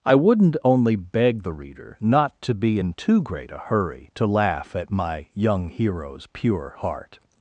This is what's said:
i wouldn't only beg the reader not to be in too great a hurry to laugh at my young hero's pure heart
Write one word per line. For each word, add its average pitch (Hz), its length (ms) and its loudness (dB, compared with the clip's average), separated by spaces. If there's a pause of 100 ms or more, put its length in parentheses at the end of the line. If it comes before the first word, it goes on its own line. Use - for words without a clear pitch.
i 131 120 6
wouldn't 185 480 4
only 123 320 4
beg 110 480 0
the 87 100 -8
reader 69 460 -16
not 135 440 0
to 123 100 -4
be 107 260 0
in 90 160 -2
too 214 300 2
great 71 280 -10
a 69 60 -14
hurry 80 580 -4
to 113 120 0
laugh 101 480 0
at 87 160 -8
my 82 420 -4
young 101 360 -2
hero's 80 640 -6
pure 85 460 -4
heart - 400 -8 (220)